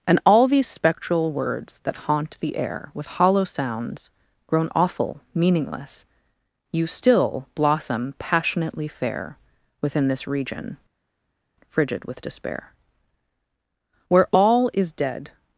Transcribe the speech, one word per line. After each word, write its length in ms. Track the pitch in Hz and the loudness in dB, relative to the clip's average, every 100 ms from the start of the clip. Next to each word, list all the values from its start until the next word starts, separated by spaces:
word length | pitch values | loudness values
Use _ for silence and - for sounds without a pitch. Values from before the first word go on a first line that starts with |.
| - | 2
And 120 | 175 | 4
all 220 | - 214 254 | 6 6 6
these 200 | 277 254 | 4 0
spectral 640 | - 160 160 - 170 160 | 0 0 0 -2 -2 0
words 480 | 139 127 120 - - | -2 -4 -6 -8 -8
that 240 | - - - | -8 -6 -2
haunt 300 | 151 151 - | -2 -2 -6
the 160 | 156 | -6
air 360 | - - - - | -4 -6 -6 -10
With 120 | 147 | -12
hollow 380 | 151 - 180 196 | -12 0 2 2
sounds, 640 | 190 - 131 113 120 - - _ _ _ _ | 0 -4 -4 -4 -8 -10 -16 _ _ _ _
grown 220 | 160 160 | -2 0
awful, 480 | 165 180 - 101 - _ | 0 -2 0 -6 -6 _
meaningless! 720 | 165 175 175 139 76 143 - _ _ _ _ _ _ _ | 0 2 2 0 -10 -12 -18 _ _ _ _ _ _ _
you 140 | 165 165 | -4 -4
still 600 | - 247 226 120 127 139 | 2 4 4 2 -2 -10
blossom 640 | - 147 151 - 117 131 - | -2 0 0 -2 -6 -6 -10
passionately 680 | - 170 - 170 160 - 151 | -2 0 0 -4 -4 -6 -10
fair 500 | - 123 104 - - _ _ _ _ | -6 -6 -6 -10 -14 _ _ _ _
Within 260 | 147 151 135 | -4 0 0
this 200 | 131 - | -2 -4
region, 500 | 139 131 - - - _ _ _ _ _ _ _ _ _ | -6 -6 -8 -10 -14 _ _ _ _ _ _ _ _ _
frigid 360 | - 143 101 - | -2 -2 -2 -6
with 160 | - | -10
despair? 520 | - - - 73 - _ _ _ _ _ _ _ _ _ _ _ _ _ _ | -10 -8 -8 -8 -12 _ _ _ _ _ _ _ _ _ _ _ _ _ _
Where 200 | 180 - | 4 6
all 360 | 185 208 240 247 | 6 6 4 2
is 200 | - 175 | 0 -2
dead? 380 | - 139 120 147 _ _ | -2 -4 -4 -12 _ _